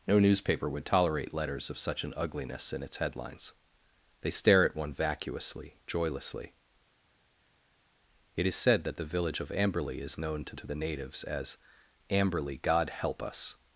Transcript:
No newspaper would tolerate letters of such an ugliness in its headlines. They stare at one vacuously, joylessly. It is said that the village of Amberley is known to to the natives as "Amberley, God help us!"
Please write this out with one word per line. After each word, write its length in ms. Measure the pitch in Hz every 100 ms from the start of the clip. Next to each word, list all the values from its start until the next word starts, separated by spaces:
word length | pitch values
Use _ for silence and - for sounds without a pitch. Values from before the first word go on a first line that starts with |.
| -
No 120 | 104
newspaper 500 | 101 101 - 78 73
would 160 | 71
tolerate 480 | 71 92 87 76 -
letters 360 | 78 76 69 -
of 80 | 73
such 260 | - 76
an 100 | 73 71
ugliness 560 | 80 76 64 65 -
in 100 | 69
its 140 | 69 -
headlines. 560 | 78 64 62 - - - _ _ _ _ _ _
They 100 | 90
stare 340 | - - 95
at 100 | 87
one 180 | 78 76
vacuously, 840 | 69 78 76 - 64 - - 69 _
joylessly. 680 | - 85 82 67 - 57 - _ _ _ _ _ _ _ _ _ _ _ _ _ _ _ _ _ _ -
It 100 | 92
is 100 | -
said 280 | 127 107
that 120 | 78 -
the 80 |
village 360 | 78 90 85 76
of 120 | 78
Amberley 480 | - 101 85 69 65
is 180 | 71 -
known 260 | 80 76
to 120 | 71
to 120 | - -
the 80 |
natives 480 | 76 78 73 67 -
as 320 | - 73 - - _ - _ _ _
"Amberley, 520 | 98 98 82 71 69
God 300 | 82 82 80
help 300 | - 78 -
us!" 360 | - - - - _